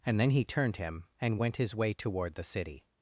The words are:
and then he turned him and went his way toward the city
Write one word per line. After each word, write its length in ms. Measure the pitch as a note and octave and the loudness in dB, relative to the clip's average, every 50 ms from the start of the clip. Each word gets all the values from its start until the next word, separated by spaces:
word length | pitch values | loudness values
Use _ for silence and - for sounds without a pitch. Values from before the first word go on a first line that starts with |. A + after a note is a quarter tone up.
| _ | _
and 140 | B2+ A2+ G#2 | 2 2 4
then 120 | A#2 C#3 | 4 6
he 120 | C3 C#3 A#2 | 4 4 2
turned 340 | - - D3+ C#3 A#2+ F#2 | 2 0 0 0 0 0
him 300 | - F2 D#2+ D#2+ E2 E2+ _ _ _ | -2 -4 -6 -6 -8 -12 _ _ _
and 180 | B2 A#2 A2 G2+ | 0 0 2 2
went 180 | A#2 A#2 A#2 | 0 0 0
his 180 | - B2+ G#2 - | -2 -2 -2 0
way 180 | G#2+ A2 A2 | 0 0 0
toward 440 | G#2+ - - A#2 F#2+ F#2 F2+ F2 E2 | 0 -2 -4 -2 -2 0 -2 -2 -4
the 80 | - E2+ | -6 -8
city 400 | - - G2+ F2 D#2+ D2 B1+ _ _ _ _ | -4 -4 -4 -4 -4 -8 -16 _ _ _ _